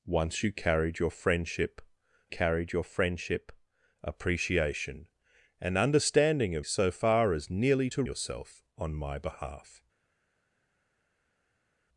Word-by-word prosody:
Once 80 -2 -1
you 110 - +2
carried 80 -2 0
your - - +1
friendship 85 -1 -1 0.4
carried 85 0 -1
your - - 0
friendship, 90 -1 -2 0.5
appreciation, 90 -2 -1 0.5
and 90 +1 -3
understanding 140 - +4
of 75 -1 -5
so 90 +5 +1
far 115 +2 +3
as 75 +1 -4
nearly 130 +7 +2
to 135 +2 -1
yourself - - -7
on 80 -1 -6
my 70 -2 -6
behalf. - - -11
90 Hz, 105 wpm, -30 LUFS, 80-115 Hz, 0.5 s, understanding